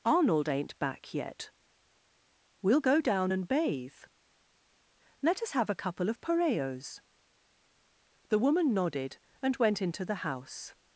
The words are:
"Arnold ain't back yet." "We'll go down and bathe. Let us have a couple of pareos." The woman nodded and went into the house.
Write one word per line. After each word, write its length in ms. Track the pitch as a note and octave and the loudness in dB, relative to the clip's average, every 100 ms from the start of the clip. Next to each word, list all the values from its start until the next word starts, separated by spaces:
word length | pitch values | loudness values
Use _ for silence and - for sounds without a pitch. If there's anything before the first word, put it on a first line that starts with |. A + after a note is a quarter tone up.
"Arnold 460 | A3+ E4 C#4+ D#3 D3 | 4 4 6 4 2
ain't 280 | C#3 C#3+ - | 0 -2 -4
back 340 | C#3 C3 - | -4 -4 -8
yet." 380 | D3+ C3+ - - _ _ _ _ _ _ _ _ _ _ _ | -6 -6 -10 -16 _ _ _ _ _ _ _ _ _ _ _
"We'll 200 | F#3+ C#4 | 2 2
go 180 | C4 D4+ | 4 2
down 320 | C4 G3 F#3 | 2 0 0
and 160 | F#3+ F3+ | 0 0
bathe. 580 | C#4 D#4+ C#3 B2+ - - _ _ _ _ _ _ _ _ _ _ _ | 0 0 -2 -6 -14 -20 _ _ _ _ _ _ _ _ _ _ _
Let 220 | D4 F#4+ | -2 0
us 100 | A4+ | -2
have 180 | C4+ G#3 | -2 -2
a 60 | |
couple 340 | F#3+ F#3+ - F#3 | -2 -4 -2 -4
of 120 | A3+ | -2
pareos." 800 | - E4+ E4+ F#3+ C3+ C3 - - _ _ _ _ _ _ _ _ _ _ _ _ _ | -2 0 2 0 -2 -6 -12 -18 _ _ _ _ _ _ _ _ _ _ _ _ _
The 100 | G#3 | 2
woman 340 | C4 E4 D#4 | 2 2 2
nodded 460 | G3+ F3+ C#3+ C3 - _ _ | 2 0 -2 -8 -10 _ _
and 140 | C4+ B3 | -4 2
went 240 | A3 G#3 | 2 2
into 240 | F#3 E3 | -2 -4
the 180 | F#3 G3 | -6 -4
house. 520 | E3 C3 C3 - - - _ | -4 -6 -10 -16 -16 -20 _